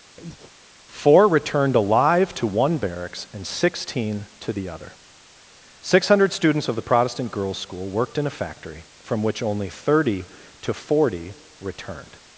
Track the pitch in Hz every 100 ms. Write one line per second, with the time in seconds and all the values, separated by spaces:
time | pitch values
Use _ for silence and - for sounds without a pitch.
0 | _ - 170 - - - - - - -
1 | 147 160 208 160 - 147 139 120 101 110
2 | 143 175 190 - 113 98 139 160 101 87
3 | 87 - - 107 95 - 175 - - 131
4 | 107 104 104 - - 101 92 82 76 -
5 | - - - - - - - - - 185
6 | 185 202 196 - 160 151 139 113 - 120
7 | 123 - 120 104 98 92 - 90 95 98
8 | 123 - 147 - 87 73 87 78 - -
9 | - 113 107 - 113 104 95 - - 151
10 | 147 95 90 - - - - 107 - 147
11 | 139 90 85 - - - 98 - - 82
12 | - - -